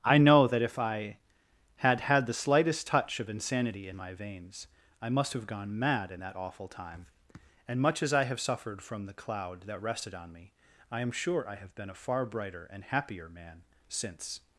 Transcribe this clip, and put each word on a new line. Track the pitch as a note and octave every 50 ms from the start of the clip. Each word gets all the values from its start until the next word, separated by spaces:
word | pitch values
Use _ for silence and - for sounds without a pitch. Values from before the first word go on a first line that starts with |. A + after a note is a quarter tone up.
| -
I | A#2+ C#3
know | D3 D3 D3 D3 C#3+ C3+
that | A#2+ B2 A#2 A#2
if | A2+ - -
I | A#2 A2 A2 G#2+ G#2+ G#2 A2 _ _ _ _ _ _ _ _ _ _ _ _
had | - - B2+ B2 A#2+
had | - - C#3+ C#3 B2+
the | A2+ A#2+
slightest | - - C#3+ C#3 D3+ E3 D#3+ D3+ - -
touch | - - C#3 - - - -
of | A2+ G#2+
insanity | G#2+ A2 - - C3+ B2+ B2 A#2 G2 G2+ G2 F#2+
in | F#2
my | F#2+ F#2 F#2 F#2
veins | F2+ G#2 G#2 G2 F2+ F2+ F2+ - - - _ _ _ _ _ _ _
I | A2+ A#2
must | B2+ C#3 C3+ - -
have | B2+ G#2+
gone | G#2 A2 G2+ G2+ G2+ G#2 A2
mad | B2+ D3 C#3 A2 G2 F2
in | F#2 F2
that | F#2 F#2+ F#2+
awful | F#2 F#2 F2+ - - G2 F#2
time; | - - F2+ E2+ E2 F2 F2+ - _ _ _ _ _ - _ _ _ _ _
and | - B2 B2+
much | C3+ D3+ D#3 - D#3+
as | C#3 D3
I | C#3 C3
have | B2+ C3 A#2
suffered | - - B2 - - A2+ G#2 G2
from | - - A#2+ G#2 G2+
the | G2+ G2
cloud | - - - A2 G2+ F#2+ F2+ F2+ F2+ F#2
that | G#2 G#2 F#2
rested | G#2 A2+ A#2 - - G#2+ F#2
on | F2+ E2+ E2+ E2+
me, | E2+ F2 - _ _ _ _ _ _ _ _
I | A#2+ A#2
am | B2 A#2+
sure | - - - F3 F3+ D#3+ -
I | G#2 G2+
have | G2+ G2+ F#2 _
been | - G2+ G2
a | F#2+ -
far | - - B2 C3 B2+
brighter | A2 A2 A2+ G#2 G2 F2+ E2+ E2
and | - F#2+ G2 G2
happier | - C3 C#3 C#3 - G#2+ F2+ E2 E2
man | E2+ E2+ E2+ E2+ E2 E2+ - _ _ _ _
since." | _ - - - G#2 E2+ - - - - - _ _ _